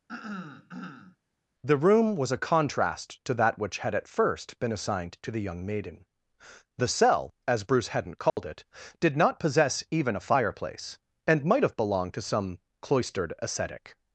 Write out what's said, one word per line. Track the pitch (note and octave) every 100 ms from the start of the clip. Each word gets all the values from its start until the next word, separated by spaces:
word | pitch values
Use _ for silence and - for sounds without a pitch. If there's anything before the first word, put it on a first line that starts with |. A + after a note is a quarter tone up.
| _ A#3 A3 G3 D#3 B2+ _ - E3+ C3+ - _ _ _ _ _
The | B2 C#3+
room | E3+ G#3+ A3 G3
was | B2+
a | B2+
contrast | - E3 D3 - F2+ D#2+ - -
to | -
that | A#2 A2+ -
which | G#2 -
had | A#2+
at | G2 -
first | - G#3 D#2+ - -
been | A#2+
assigned | G#2+ - F#2+ F2 -
to | -
the | A2
young | G2 F2 F#2
maiden. | G#2+ F2+ D#2+ _ _ _ _ - - _ -
The | B2
cell, | - B3 G2 C2+ _ -
as | A#2+
Bruce | F#2+ C3 -
hadn't | - F2 D#2
called | - - D#2
it, | - - - - _
did | E3 C#3
not | G#3 -
possess | E3 C3+ C#3+ - -
even | D#3+ B2+ G2
a |
fireplace, | - B2+ G#2 - D2+ - - - _ _ -
and | D#3+ D3
might | C4
have | F3+ -
belonged | G#2 G2 F2+ A#2
to |
some | - A2+ F#2+ F2+ _ _
cloistered | - C3+ A2+ - E2 -
ascetic. | - - E2+ C2+ - - _